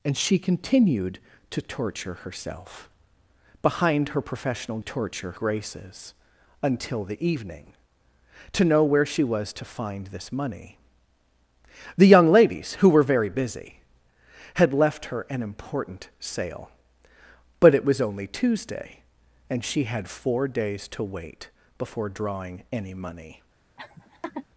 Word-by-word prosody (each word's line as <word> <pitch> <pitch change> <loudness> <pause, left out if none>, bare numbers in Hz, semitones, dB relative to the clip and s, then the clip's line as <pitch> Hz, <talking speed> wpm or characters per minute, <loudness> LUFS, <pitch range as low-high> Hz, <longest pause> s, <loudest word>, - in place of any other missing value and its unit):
And 140 -2 -2
she 190 -2 +2
continued 175 - +1 0.3
to - - -4
torture - - -7
herself, - - -12 0.7
behind 150 -4 +1
her 150 -1 -2
professional 120 -3 -6
torture 95 -4 -7
graces, 105 -3 -7 0.5
until 125 -4 -2
the 105 +2 -9
evening, 100 - -5 0.8
to 195 - +4
know 155 -2 +5
where 145 0 +4
she - - -1
was 110 -5 -3
to - - -12
find 100 -4 -9
this 90 -1 -13
money. 130 -4 -8 1.2
The 190 +3 +10
young 180 -5 +10
ladies, 220 +1 +5
who 195 - +9
were 155 -4 +7
very 130 -7 +1
busy, 120 - -7 0.7
had 175 -6 +5
left 150 +1 +2
her - - -7
an 130 -3 -5
important 105 -1 -9
sale; - - -8 0.9
but 165 -4 +10
it 140 - 0
was 140 -1 +2
only 100 -5 -3
Tuesday, 230 - -4 0.5
and 120 -3 -4
she 150 - -1
had 110 -6 -6
four 130 +4 -2
days 105 -6 -5
to - - -8
wait 95 -6 -11 0.3
before 110 -3 -6
drawing 95 -1 -8
any 100 -7 -7
money. 85 -4 -14
120 Hz, 125 wpm, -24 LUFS, 100-150 Hz, 1.2 s, The